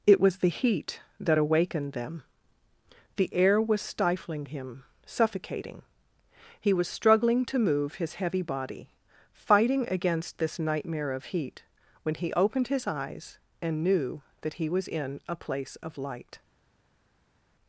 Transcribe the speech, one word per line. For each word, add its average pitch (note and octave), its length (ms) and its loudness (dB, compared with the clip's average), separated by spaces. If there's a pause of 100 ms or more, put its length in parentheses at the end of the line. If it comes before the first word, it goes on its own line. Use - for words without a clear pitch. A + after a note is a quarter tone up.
It G3+ 120 10
was F#3+ 180 4
the F3+ 120 2
heat - 540 0 (180)
that D#3 200 2
awakened D#3 560 0
them. B2+ 300 -8 (920)
The - 160 0
air G3 280 4
was A3 200 0
stifling F3 680 -2
him, C3 360 -10 (220)
suffocating. - 760 -2 (800)
He G3+ 120 4
was F3 140 2
struggling A#3 580 4
to C4+ 140 -2
move D3 360 2
his E3 200 -4
heavy F#3 260 -2
body, C3 480 -6 (440)
fighting A#3+ 560 2
against F3 480 -2
this - 220 -4
nightmare D#3 520 -2
of C3 160 -6
heat - 380 -6 (400)
when D#3 120 -2
he - 180 -4
opened A3 340 2
his C4 200 -2
eyes D3 520 -6 (220)
and D#3+ 220 -2
knew D3 380 0 (200)
that D#3 140 -6
he D#3+ 140 -2
was F3+ 180 -2
in C#3+ 400 -6
a F3 80 -4
place C#3 420 -6
of - 200 -12
light. C3+ 420 -10 (1300)